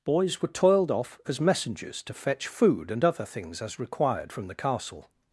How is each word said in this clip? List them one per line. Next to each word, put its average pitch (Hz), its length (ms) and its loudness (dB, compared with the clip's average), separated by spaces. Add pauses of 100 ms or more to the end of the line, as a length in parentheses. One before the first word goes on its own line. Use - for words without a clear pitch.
Boys 170 380 0
were 170 60 0
toiled 185 420 6
off 117 380 -4
as 131 120 -4
messengers - 600 0
to - 120 -12
fetch - 340 -4
food 101 420 2
and 117 160 0
other 165 200 0
things 87 360 -10
as 110 160 -10
required 95 560 -2
from 101 160 -8
the 90 80 -12
castle. 110 560 -6 (220)